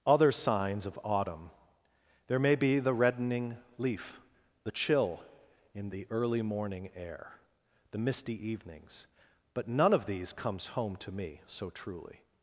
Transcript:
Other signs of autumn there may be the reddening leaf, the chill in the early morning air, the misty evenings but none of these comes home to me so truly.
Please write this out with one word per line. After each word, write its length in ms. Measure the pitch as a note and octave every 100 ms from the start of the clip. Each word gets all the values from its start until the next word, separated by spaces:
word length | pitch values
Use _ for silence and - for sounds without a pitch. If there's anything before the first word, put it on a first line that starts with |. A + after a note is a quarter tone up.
Other 260 | - D3 D3+
signs 540 | B2 - G#2 G2 G2+
of 140 | G2 -
autumn 480 | G#2+ G2+ G2 D#2+ E2 - _ _ _ _ _ _ _
there 120 | C3
may 160 | C#3
be 220 | C#3+ C3+ C#3
the 160 | C3
reddening 640 | A#2 B2 A#2+ B2 B2 A#2+ A2+ - -
leaf, 420 | B2+ G2+ - - _ _ _ _
the 80 | A2
chill 500 | - - C#3+ G2+ E2+ - - - _ _
in 160 | G2+ G2+
the 160 | G2 F#2+
early 320 | A2+ A#2+ A#2
morning 460 | A2 G#2 G#2 F#2 F#2+
air, 440 | F2+ F2 D#2 - - _ _ _ _ _
the 60 | G#2
misty 520 | A#2+ C3 - A2 G#2+
evenings 580 | A2 F2+ D#2 - - - _ _ _ _
but 120 | - A#2
none 260 | B2+ F3+
of 120 | F3+
these 260 | G#2 G2 F2+
comes 360 | - A#2 F#2+ -
home 280 | - G#2+
to 160 | F#2 -
me 300 | F#2+ F2 C#2+
so 240 | - - F#2+
truly. 520 | - - F2 D#2+ - _ _